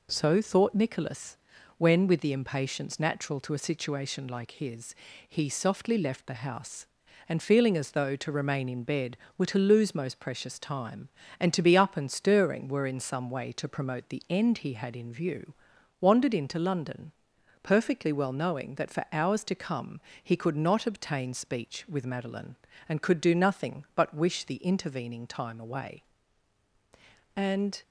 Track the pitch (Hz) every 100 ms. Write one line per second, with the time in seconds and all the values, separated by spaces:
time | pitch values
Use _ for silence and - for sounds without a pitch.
0 | - - 151 180 214 190 202 202 226 -
1 | 156 127 - - _ - - _ 165 170
2 | 190 170 151 135 127 139 135 - 143 -
3 | 156 - - 143 - 147 - 160 - 139
4 | 139 - 123 123 117 - 139 117 - -
5 | - - - - 147 - 190 196 - 226
6 | 147 131 - 117 135 120 120 - - _
7 | _ - - 165 - 220 233 170 135 151
8 | 139 139 - 147 139 139 127 123 120 147
9 | 127 127 - - 185 196 196 214 214 160
10 | 131 - - 123 127 - - 139 113 -
11 | - _ - - 175 180 170 180 196 -
12 | 139 - 190 208 170 135 131 139 135 131
13 | - 131 123 127 120 - 151 - 131 123
14 | - 135 - 180 233 226 147 110 123 120
15 | 117 117 175 143 - - _ _ _ _
16 | 185 233 269 208 135 170 175 190 147 -
17 | 156 _ _ _ _ _ - 202 - -
18 | 160 143 135 131 175 147 - 139 143 -
19 | - 156 170 214 - 180 - 147 - -
20 | - - - 180 175 151 160 220 247 202
21 | - 143 127 123 - 127 113 - - 147
22 | 127 123 117 117 - 127 _ - - 156
23 | - 175 175 170 190 - 131 139 - -
24 | 151 151 175 - - 135 180 185 160 135
25 | 120 117 120 - 120 113 113 135 - -
26 | _ _ _ _ _ _ _ _ _ _
27 | - _ _ - 196 196 202 - _